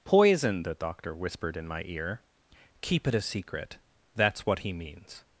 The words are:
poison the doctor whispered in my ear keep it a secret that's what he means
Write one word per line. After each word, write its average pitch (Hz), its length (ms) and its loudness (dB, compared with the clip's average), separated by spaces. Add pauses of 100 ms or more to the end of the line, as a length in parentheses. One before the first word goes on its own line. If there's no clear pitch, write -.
poison 160 600 6
the 85 100 -4
doctor 82 420 -6
whispered 85 400 -4
in 82 120 -8
my 80 180 -6
ear 85 360 -6 (600)
keep - 260 0
it 120 80 2
a 107 60 2
secret - 560 -8 (380)
that's 104 300 2
what 98 140 2
he 98 140 -6
means 82 500 -14 (160)